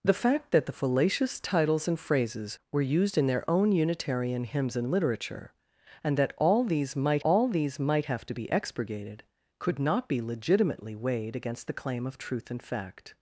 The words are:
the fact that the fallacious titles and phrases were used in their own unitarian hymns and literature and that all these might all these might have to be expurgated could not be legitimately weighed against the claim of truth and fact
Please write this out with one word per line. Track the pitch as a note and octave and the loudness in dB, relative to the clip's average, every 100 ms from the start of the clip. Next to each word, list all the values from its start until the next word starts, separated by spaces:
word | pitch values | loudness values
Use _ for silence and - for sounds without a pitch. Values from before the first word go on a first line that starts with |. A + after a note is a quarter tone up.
the | F#3+ | 4
fact | F#3 A#3+ D4 - | 4 2 0 4
that | D#3+ | 2
the | - | 2
fallacious | - C3+ B2+ F3 - B3+ - | -4 0 4 2 2 -2 -4
titles | - F3+ D#3 D#3 - | -2 2 2 2 0
and | E3 | -4
phrases | - C#3+ A#2 A2+ G#2 - _ | 2 2 2 -2 -8 -10 _
were | D3 | -2
used | C3+ D#3 G3+ E3 | 2 2 2 2
in | C3+ | 2
their | B2+ - | 2 2
own | F3 G#3 | 2 4
unitarian | F#3 D#3+ E3+ - B2 B2 B2 | 4 2 0 -2 -2 0 -2
hymns | A#2+ C#3+ C3 | -2 -2 0
and | B2 A#2+ | -2 0
literature | F#3 D#3 A2 - G#2+ - _ _ _ - - | 0 0 -2 -6 -10 -14 _ _ _ -20 -6
and | D3+ C#3+ | -2 2
that | C3+ - | 0 2
all | D#3+ A3 | 2 2
these | A#3+ D#3 C#3 | 2 0 0
might | C#3 C#3+ D3 | -2 0 0
all | D#3 F#3+ B3+ | 2 2 2
these | F3+ C#3+ C3+ | 0 -2 -2
might | C#3 D3+ | 0 0
have | - B2 | 0 -6
to | - | -4
be | A#2+ A2+ | -8 -2
expurgated | F#3+ - - A2+ G#2 G#2 G#2+ _ _ _ _ | -2 -2 -6 -4 -6 -8 -14 _ _ _ _
could | - C#3 | -4 0
not | C#3+ G#3 - | 0 0 0
be | B2+ | -2
legitimately | A2+ A#2 C3 G3+ F#3+ - G#2+ | -2 -6 2 4 4 0 -8
weighed | G#2+ B2 A#2+ A2 B2 | -4 -2 -2 -2 -6
against | A#2+ A#2+ - | -6 -6 -8
the | C3 | -6
claim | C#3 B2 | -4 -4
of | B2 - | -4 -8
truth | - A#2+ - | -6 -6 -4
and | A#2+ | -10
fact | - A#2 F#2+ - - - | -6 -6 -6 -14 -20 -20